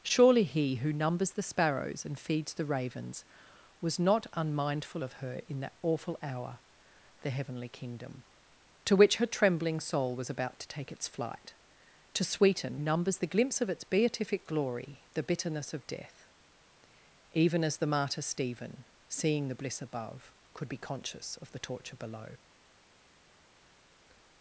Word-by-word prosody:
Surely 245 Hz, -2 st, +9 dB
He 150 Hz, -7 st, +1 dB
who 150 Hz, +5 st, -1 dB
numbers 165 Hz, +5 st, +1 dB
the 205 Hz, -, -3 dB
sparrows 160 Hz, -6 st, 0 dB
and 145 Hz, -, -6 dB
feeds 155 Hz, +2 st, -2 dB
the 165 Hz, -, -3 dB
ravens 125 Hz, -, -4 dB, 0.6 s
was 165 Hz, +2 st, -1 dB
not 210 Hz, +7 st, +4 dB
unmindful 150 Hz, -3 st, -2 dB
of 130 Hz, 0 st, -7 dB
her 130 Hz, -1 st, -8 dB
in 140 Hz, -3 st, -6 dB
that 135 Hz, -, -8 dB
awful 165 Hz, 0 st, -1 dB
hour, 130 Hz, -4 st, -7 dB, 0.6 s
the 145 Hz, -, -5 dB
heavenly 125 Hz, -2 st, -5 dB
kingdom, 125 Hz, +1 st, -12 dB, 0.6 s
to 200 Hz, -, +6 dB
which 205 Hz, +1 st, +10 dB
her 235 Hz, -, +3 dB
trembling 165 Hz, -8 st, +3 dB
soul 140 Hz, -6 st, -1 dB
was 130 Hz, -1 st, -6 dB
about 125 Hz, -1 st, -4 dB
to -, -, -9 dB
take 145 Hz, -3 st, -9 dB
its -, -, -4 dB
flight, -, -, -8 dB, 0.6 s
to 190 Hz, -, +2 dB
sweeten, 175 Hz, -9 st, +3 dB
numbers 170 Hz, +5 st, +1 dB
a 175 Hz, -3 st, -1 dB
glimpse 240 Hz, +6 st, +3 dB
of 245 Hz, -, +1 dB
its 175 Hz, -, -4 dB
beatific 215 Hz, 0 st, +1 dB
glory, 135 Hz, -3 st, -4 dB
the 155 Hz, -, 0 dB
bitterness 170 Hz, -4 st, -2 dB
of 135 Hz, -, -8 dB
death, -, -, -11 dB, 1.0 s
even 165 Hz, +1 st, +4 dB
as 155 Hz, -1 st, +1 dB
the 160 Hz, -, 0 dB
martyr 145 Hz, 0 st, +1 dB
Stephen, 125 Hz, -3 st, -4 dB, 0.2 s
seeing 150 Hz, -3 st, +1 dB
the 130 Hz, -, -4 dB
bliss 135 Hz, +1 st, -6 dB
above, 115 Hz, -4 st, -10 dB, 0.2 s
could -, -, -8 dB
be -, -, -6 dB
conscious -, -, -7 dB
of -, -, -17 dB
the -, -, -11 dB
torture 130 Hz, +1 st, -9 dB
below. 110 Hz, -2 st, -11 dB
150 Hz, 150 wpm, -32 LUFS, 130-175 Hz, 1.0 s, which